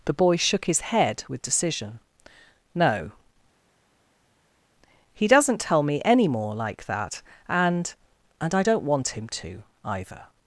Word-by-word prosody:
The 155 - -1
boy 175 +1 +4
shook 195 +3 +1
his 175 -4 +2
head 220 0 0
with - - -10
decision. 115 -10 -1 0.7
"No, - - +1 2.0
he 215 - 0
doesn't 260 -3 +6
tell 155 -3 +2
me 145 0 -1
any 230 -3 +5
more 105 -4 -4
like 110 -3 -7
that, - - -5 0.3
and 175 -1 +1 0.5
and 160 +3 -3
I 190 - +3
don't 225 +2 +2
want 145 -3 0
him 110 +1 -10
to, 110 - -10 0.2
either." 95 -3 -8
165 Hz, 140 wpm, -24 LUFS, 115-195 Hz, 2.0 s, doesn't